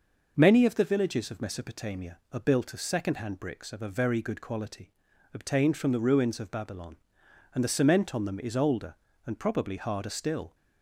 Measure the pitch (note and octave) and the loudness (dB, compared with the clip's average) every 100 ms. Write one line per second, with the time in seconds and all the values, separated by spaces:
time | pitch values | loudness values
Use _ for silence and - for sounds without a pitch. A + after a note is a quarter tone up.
0 | _ _ _ - E3 A#3 A#3+ - G#3 G3 | _ _ _ 6 8 10 6 4 0 2
1 | G3 B2+ - G2+ G#2 - - - A2 F#2 | 0 -2 -4 -8 -6 -6 -10 -8 -8 -8
2 | F2 E2+ _ B2 C#3+ B2+ - G2 - F3 | -10 -14 _ -2 2 2 0 -10 -4 -4
3 | F3+ C#3 A2+ F#2+ F#2 - - G2+ A2 F#2+ | -2 -4 -6 -8 -10 -10 -14 -10 -6 -2
4 | B2+ A#2 A2+ G#2 - A2+ G#2 - F#2+ _ | 0 0 -2 -8 -6 -8 -8 -12 -20 _
5 | _ _ _ A2 - C#3 D3 C#3+ C#3+ B2 | _ _ _ -14 -2 2 2 2 0 2
6 | A#2+ C#3 A#2+ A2+ G#2+ A2 G#2+ F#2+ E2+ E2+ | 4 4 2 -2 -8 -8 -8 -12 -12 -16
7 | _ _ _ - _ C3 A#2+ - C#3+ F#3 | _ _ _ -20 _ -2 -2 4 6 6
8 | G3 A#2+ G2+ G2 A#2+ A#2+ D3+ A#2 E2 - | 2 -4 -4 -4 -4 0 0 0 -4 -16
9 | _ _ - G#2+ G#3 G#3+ G2 G2 A#2 G2+ | _ _ -10 -4 -2 -2 -4 -6 -4 -4
10 | G2+ - D3+ D3+ D#2+ _ _ _ | -6 -6 -4 -4 -8 _ _ _